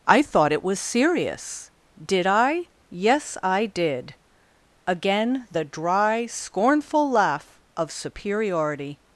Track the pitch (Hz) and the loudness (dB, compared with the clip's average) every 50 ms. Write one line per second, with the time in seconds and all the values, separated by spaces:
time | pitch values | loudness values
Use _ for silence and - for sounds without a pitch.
0 | _ - 190 240 294 - - 180 151 147 147 - - 185 196 185 - - - 240 | _ 6 4 4 4 4 4 4 4 4 2 0 0 -2 -4 -4 -6 -2 2 2
1 | 269 339 359 262 151 92 73 - - - - - - - _ _ _ _ _ - | 2 4 2 0 -2 -4 -6 -8 -12 -14 -14 -14 -16 -20 _ _ _ _ _ -18
2 | 160 - 196 185 175 190 196 220 240 269 311 349 349 _ _ _ _ _ - 175 | -4 0 0 2 2 4 4 4 2 2 0 -4 -6 _ _ _ _ _ -10 0
3 | 190 214 262 294 - - - - - 185 185 196 226 214 - 175 175 160 135 123 | 2 2 2 2 0 -8 -12 -6 -2 0 0 0 -2 -2 -2 -2 0 0 0 -4
4 | 127 - - _ _ _ _ _ _ _ _ _ _ _ _ _ _ - 185 165 | -8 -12 -20 _ _ _ _ _ _ _ _ _ _ _ _ _ _ -4 -4 0
5 | - 196 196 208 220 240 262 269 240 _ - 165 156 147 - 160 160 170 185 196 | 0 0 0 2 0 0 -2 -2 -4 _ -4 -4 -4 -4 -8 -6 -2 0 2 2
6 | 208 214 220 233 233 226 - - - - - 185 208 254 294 302 285 - - 302 | 2 2 0 -2 -4 -6 -10 -12 -12 -8 -4 0 2 2 2 2 0 0 0 0
7 | 294 277 247 220 190 165 143 151 - - - _ _ _ _ - 165 147 - - | 2 4 4 4 4 2 0 -2 -6 -14 -20 _ _ _ _ -6 -6 -6 -6 -10
8 | - 143 _ - - 202 202 214 226 202 180 165 156 151 147 139 143 143 147 _ | -10 -10 _ -8 -6 -4 -4 -2 -2 -2 0 0 0 -2 -4 -6 -8 -10 -12 _
9 | _ _ _ | _ _ _